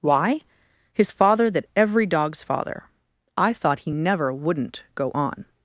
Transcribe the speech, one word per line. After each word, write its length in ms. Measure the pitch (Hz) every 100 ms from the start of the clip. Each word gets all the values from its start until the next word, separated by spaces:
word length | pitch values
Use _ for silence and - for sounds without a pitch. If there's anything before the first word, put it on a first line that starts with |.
Why, 400 | 147 143 185 311 _ _ _ _ _
his 180 | - 202
father 380 | - 196 220 233
that 160 | 170 -
every 300 | - 214 220
dog's 380 | 208 165 151 160
father" 400 | - 135 - - - _ _ _ _ -
I 160 | 196
thought 260 | 226 156 143
he 100 | -
never 440 | 151 170 190 135
wouldn't 520 | 131 151 165 120 - _
go 160 | - 131
on. 340 | 143 143 - - _